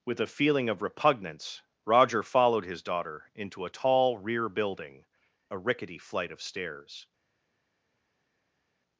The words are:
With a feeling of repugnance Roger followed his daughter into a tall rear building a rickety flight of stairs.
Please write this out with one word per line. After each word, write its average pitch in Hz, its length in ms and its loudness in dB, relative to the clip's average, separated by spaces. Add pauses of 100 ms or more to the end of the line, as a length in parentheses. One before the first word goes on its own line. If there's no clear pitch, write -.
With 117 140 -2
a 110 80 0
feeling 143 400 2
of 101 140 -2
repugnance 98 800 -2 (240)
Roger 117 380 6
followed 117 420 4
his 87 160 -8
daughter 82 540 -6
into 98 300 -8
a 87 40 -8
tall 131 500 2
rear 113 320 -2
building 87 560 -4 (460)
a 98 80 -8
rickety 92 400 -4
flight 90 320 -6
of 78 100 -14
stairs. 76 680 -10 (1900)